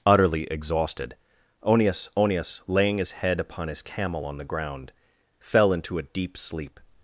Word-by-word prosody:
Utterly 95 -6 +6
exhausted, 80 0 -3 0.5
Onias 110 -4 +3
Onias, 100 -5 +1
laying 100 +2 +3
his 95 -2 -1
head 90 -1 -1
upon - - -5
his - - -4
camel 85 -7 -5
on 70 0 -8
the 75 - -10
ground, 70 -5 -6 0.5
fell 105 -4 +5
into 85 +1 -4
a 80 - -4
deep 90 +5 -6
sleep. 80 -3 -3
90 Hz, 155 wpm, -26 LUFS, 80-100 Hz, 0.5 s, Utterly